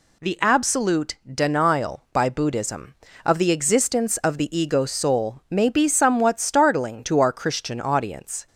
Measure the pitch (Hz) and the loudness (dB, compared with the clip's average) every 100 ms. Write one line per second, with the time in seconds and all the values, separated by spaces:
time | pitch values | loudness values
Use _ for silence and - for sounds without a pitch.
0 | _ _ 170 180 208 254 247 269 208 165 | _ _ -6 0 2 2 2 -2 0 0
1 | 151 - 127 135 147 147 165 151 107 - | -2 -10 -12 -2 0 2 2 2 -2 -8
2 | _ 127 127 131 151 123 104 92 - _ | _ -2 0 0 -2 -2 -6 -8 -14 _
3 | - - - 165 180 160 143 233 - 247 | -20 -6 -2 2 2 0 2 2 2 -2
4 | 226 - 160 151 143 165 156 143 135 - | -2 -2 -2 -2 -4 -2 0 0 0 -2
5 | 151 123 110 123 _ 185 233 294 302 - | 0 0 -2 -8 _ 0 2 2 0 2
6 | 269 247 226 226 - 285 302 156 120 113 | 2 4 0 0 0 4 4 2 -4 -8
7 | 117 151 127 - 160 - - 120 135 139 | 0 2 2 0 -6 -6 -8 -6 -2 -2
8 | 110 73 - - - | -2 -10 -12 -14 -12